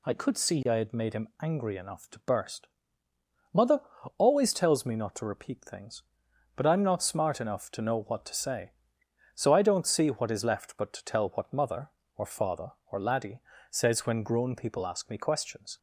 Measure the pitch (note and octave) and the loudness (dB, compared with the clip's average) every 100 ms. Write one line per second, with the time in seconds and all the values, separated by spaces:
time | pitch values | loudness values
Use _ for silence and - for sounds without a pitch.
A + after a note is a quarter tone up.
0 | - - - A3 - D#3+ B2+ A2+ A2 A#2 | -4 -2 -2 0 0 0 2 0 0 -2
1 | A2+ A2 A2 _ D#3+ D#3 A2+ F#2+ F#2+ G2 | -2 -2 -8 _ -4 -2 -4 -6 -8 -14
2 | - - - A#2+ - - _ _ _ _ | -16 -12 0 0 0 -14 _ _ _ _
3 | _ _ _ _ _ F#3 A#3+ C#4+ - - | _ _ _ _ _ 2 4 4 0 -20
4 | - - G#3+ C#4+ B3+ - E3+ C#3+ B2+ A2 | -20 4 6 6 2 2 4 4 2 -4
5 | G#2+ - G#2+ G2 - C3 - G2 G#2 - | -4 -4 -6 -6 -10 -12 -12 -14 -12 -18
6 | _ _ _ _ _ - D3 F#3 G3 F3+ | _ _ _ _ _ 0 2 4 4 2
7 | - - D#3 C#3+ A2+ G2 - - A2 A2+ | 0 0 0 0 -4 -6 -8 -4 -2 -2
8 | G#2 A2 - - - A#2+ F#2 _ _ _ | -2 -6 -4 -6 -4 -6 -8 _ _ _
9 | _ _ _ - C#3+ E3 G#3 F#3+ - - | _ _ _ 0 6 6 6 4 2 2
10 | D#3 B2 A2+ G#2+ A2+ G#2 - - G#2 - | 2 2 0 0 0 -2 -6 -6 -6 -6
11 | - A2 G2 - - C3 C#3 E2 C#3+ _ | -2 0 0 -2 -4 -2 -2 -4 -10 _
12 | _ - G#2 - G2 F2 E2 _ _ G2+ | _ -10 -10 -2 -2 -2 -8 _ _ -4
13 | G2+ C3 G#2 B2 _ - - - A#2 A2+ | -2 -2 -4 -14 _ -20 -10 0 2 2
14 | - A2+ G#2+ A#2 B2 B2 A#2 - F#2 F2 | 0 -2 0 0 0 -4 -6 -6 -6 -8
15 | - A2 - D3+ - - - - | -10 -6 -2 -2 -4 -14 -18 -18